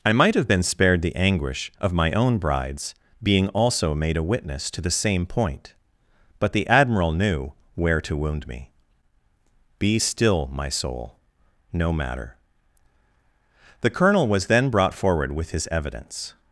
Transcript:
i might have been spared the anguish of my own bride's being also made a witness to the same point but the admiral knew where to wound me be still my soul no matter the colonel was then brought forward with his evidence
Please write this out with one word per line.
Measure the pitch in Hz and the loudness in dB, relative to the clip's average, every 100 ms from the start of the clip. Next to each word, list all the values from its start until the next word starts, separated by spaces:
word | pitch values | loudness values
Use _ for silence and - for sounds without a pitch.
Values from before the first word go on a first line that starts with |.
i | 110 | 2
might | 113 185 | 4 4
have | 220 127 | 2 2
been | 95 | 2
spared | 87 - 92 90 | 0 2 4 4
the | 85 - | 0 0
anguish | 95 95 69 67 - _ | 0 0 -2 -8 -12 _
of | 98 | -2
my | 87 82 | 0 0
own | 98 127 113 | 2 0 0
bride's | 80 67 65 69 - - _ _ | 0 -2 -4 -8 -12 -14 _ _
being | 101 98 98 | 2 2 2
also | 101 120 - 80 | 0 0 0 0
made | 76 78 80 | 0 0 -2
a | |
witness | 80 117 80 69 - | -2 -4 -6 -10 -10
to | - | -6
the | 87 | -4
same | - 107 92 87 | -2 -2 -2 -2
point | - 101 69 - _ _ _ _ _ _ _ | -2 -4 -4 -18 _ _ _ _ _ _ _
but | 104 | 0
the | 107 - | 0 4
admiral | 123 131 107 85 | 4 4 2 2
knew | 80 104 78 67 _ _ - | 2 0 0 -6 _ _ -2
where | 85 80 | 0 0
to | - 73 | -2 -4
wound | 76 73 64 | -4 -6 -8
me | 62 67 _ _ _ _ _ _ _ _ _ _ _ | -14 -14 _ _ _ _ _ _ _ _ _ _ _
be | 101 110 | 0 2
still | - - 113 87 65 | -2 0 2 2 -2
my | 67 71 | -6 -6
soul | - 69 62 60 _ _ _ _ _ _ | -6 -6 -8 -12 _ _ _ _ _ _
no | 87 82 | -2 0
matter | 80 65 60 60 _ _ _ _ _ _ _ _ _ _ _ _ _ - _ | -2 -4 -8 -10 _ _ _ _ _ _ _ _ _ _ _ _ _ -20 _
the | 120 | -4
colonel | - 185 202 123 | 2 4 4 2
was | 101 - | 0 4
then | 113 135 | 2 4
brought | 107 92 | 2 2
forward | - 95 82 67 | 2 0 2 0
with | 76 80 | -4 -4
his | 82 - | -6 -4
evidence | 82 73 58 - - - _ _ | -4 -4 -10 -14 -14 -14 _ _